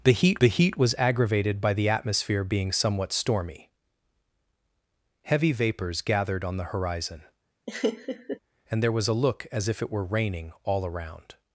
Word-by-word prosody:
The 130 - +8
heat 180 - +3
the 125 - +8
heat 175 - +3
was 125 -4 +4
aggravated 110 -5 +2
by 105 0 +2
the 105 +1 +1
atmosphere 105 -2 +1
being 95 -1 -2
somewhat 95 -1 +1
stormy. 95 -9 -2 1.5
Heavy 155 +2 +3
vapors 110 - -2
gathered 100 -3 -1
on 90 +1 -5
the 90 0 -7
horizon, 85 -4 -4 1.5
and 110 0 -1
there 115 -1 +3
was 115 -2 +1
a 115 - +2
look 125 0 0
as 110 0 -2
if 115 - -2
it - - -3
were 105 -2 -3
raining 95 -5 -3
all 100 -1 -1
around. 85 -2 -10
105 Hz, 155 wpm, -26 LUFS, 95-115 Hz, 1.5 s, The